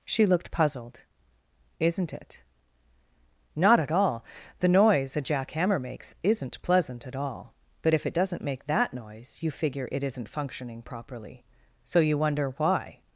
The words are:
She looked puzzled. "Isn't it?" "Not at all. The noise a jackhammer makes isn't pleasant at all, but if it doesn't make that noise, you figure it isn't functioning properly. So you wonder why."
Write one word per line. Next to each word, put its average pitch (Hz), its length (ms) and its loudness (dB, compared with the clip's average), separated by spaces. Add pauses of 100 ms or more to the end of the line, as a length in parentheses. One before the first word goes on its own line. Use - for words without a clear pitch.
She - 200 2
looked 180 260 2
puzzled. 131 520 -2 (760)
"Isn't 165 340 0
it?" - 280 -14 (1120)
"Not 190 240 6
at 147 120 -2
all. 160 320 2 (360)
The 180 100 4
noise 180 480 4
a 147 40 0
jackhammer 156 600 0
makes 123 420 -10
isn't 180 380 0
pleasant 165 440 0
at 127 100 -10
all, 120 380 -6 (280)
but 156 120 4
if 156 120 0
it - 80 -2
doesn't 180 280 0
make 139 260 -6
that 180 260 0
noise, 113 480 -12
you 160 100 -2
figure 135 400 -4
it 139 120 -2
isn't 127 260 -4
functioning 123 520 -8
properly. 117 600 -12 (400)
So - 160 4
you 151 180 4
wonder 147 400 0
why." 151 440 -2 (140)